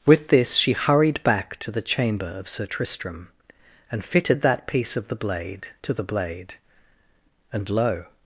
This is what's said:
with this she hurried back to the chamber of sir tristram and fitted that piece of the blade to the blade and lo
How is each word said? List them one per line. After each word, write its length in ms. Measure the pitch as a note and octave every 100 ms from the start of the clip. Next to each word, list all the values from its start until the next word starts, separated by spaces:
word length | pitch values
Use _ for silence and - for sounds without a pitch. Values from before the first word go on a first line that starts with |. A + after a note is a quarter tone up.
with 240 | - D#3 -
this 260 | C3+ A#2+
she 180 | - -
hurried 480 | - - D3 D#3 D3
back 340 | - G#2 - -
to 120 | -
the 100 | G#2+
chamber 440 | - - A#2+ G#2 F2+ F#2+
of 120 | F#2+
sir 160 | -
tristram 640 | G#2 - - - F2+ E2+ F2 _ _ _ _ _ _
and 120 | A2+
fitted 380 | - F3+ F3 C#3
that 260 | C#3 B2 -
piece 300 | C3+ A#2 B2
of 120 | G#2+
the 60 |
blade 540 | A#2+ G#2 F2+ F2 F#2+ - -
to 100 | -
the 100 | -
blade 520 | F#2+ G#2 F2 E2+ F#2+ - _ _ _ _ _ _ _ _ _
and 180 | G#2+ G2
lo 360 | G#2+ A#2 E2+ E2+ _